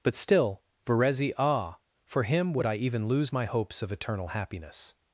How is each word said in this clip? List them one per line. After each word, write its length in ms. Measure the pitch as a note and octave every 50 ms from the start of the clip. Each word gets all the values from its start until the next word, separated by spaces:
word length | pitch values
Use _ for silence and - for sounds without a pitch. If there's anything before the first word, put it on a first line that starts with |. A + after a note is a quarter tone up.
| _
But 120 | - -
still, 460 | - - - G3+ F3+ C3 G#2 G2 - _ _ _ _ _
Verezzi 480 | - A#2+ A2+ B2 C3+ C#3 C3 C#3 C3+ -
ah! 400 | - C3+ D3 D3 B2 F#2+ E2 E2 _ _ _ _ _ _
for 180 | _ - C#3 A#2+
him 300 | G2+ D3+ E3+ F3+ F3+ D#3
would 120 | B2+ A#2
I 100 | A2+ A2
even 320 | G#2+ B2 B2+ A#2+ A2+ G#2+
lose 260 | A2 B2+ C#3+ D3 B2+
my 120 | - C3 A#2+
hopes 380 | G2+ - A#2 G#2+ - - -
of 100 | A2+ F#2+
eternal 360 | G2+ - - - A2 G2 F2+ E2+
happiness. 680 | - G#2+ G2 - - F2 D#2 D2 - - - - - _ _ _